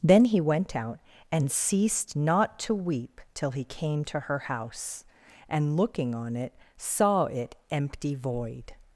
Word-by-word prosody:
Then 190 +7 +10
he 220 -6 +4
went 155 +4 +1
out 115 0 -5 0.3
and 150 -4 +2
ceased 205 - +2
not 165 +9 +3
to 225 - 0
weep 165 - -4
till 145 -3 -3
he 135 0 -5
came 150 +3 -3
to 150 0 -4
her 140 +1 -2
house 115 -4 -6 0.4
and 150 0 +1
looking 185 - +1
on 115 0 -5
it, 125 +1 -5 0.2
saw 205 -3 +4
it 120 -1 -6
empty 145 -1 -3
void. 120 -3 -6
150 Hz, 155 wpm, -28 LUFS, 125-175 Hz, 0.4 s, Then